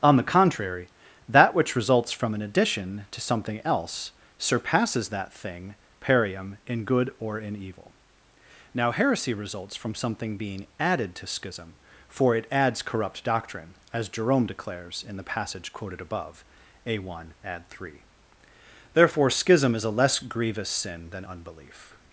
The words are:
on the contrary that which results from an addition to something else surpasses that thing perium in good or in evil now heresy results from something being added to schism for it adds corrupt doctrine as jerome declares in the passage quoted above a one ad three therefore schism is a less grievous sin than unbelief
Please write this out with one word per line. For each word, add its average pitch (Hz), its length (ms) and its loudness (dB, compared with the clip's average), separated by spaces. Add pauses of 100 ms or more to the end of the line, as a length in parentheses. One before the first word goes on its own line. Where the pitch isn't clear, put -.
on 147 120 10
the 120 80 6
contrary 101 640 2 (400)
that 139 240 8
which - 220 2
results 120 360 4
from 110 220 -2
an 107 80 -4
addition 104 680 -2
to - 100 -12
something 110 420 -2
else 104 480 -4 (260)
surpasses 135 720 0
that 98 220 -6
thing 92 440 -12 (260)
perium 98 560 0 (100)
in 117 160 -4
good 123 360 2
or 110 200 -6
in 104 160 -8
evil 95 380 -14 (800)
now 120 180 0
heresy 208 420 0
results 101 440 -8
from 110 180 -6
something 110 400 -6
being 98 300 -10 (120)
added 143 380 -2
to - 120 -14
schism 82 480 -12 (340)
for 123 260 4
it 113 160 -2
adds 135 300 2
corrupt - 420 -4
doctrine 98 520 -4 (180)
as 113 160 -4
jerome 120 380 2
declares 90 600 -10
in 110 80 -10
the 95 80 -10
passage - 480 -8
quoted 92 300 -10
above 82 420 -8 (420)
a 113 140 -2
one 85 360 -12 (100)
ad 87 240 -10
three 76 360 -16 (880)
therefore 156 360 6
schism 139 460 6
is 107 100 -4
a 107 120 0
less 135 220 4
grievous 113 500 -4
sin 85 420 -8
than 95 120 -12
unbelief 85 800 -16 (140)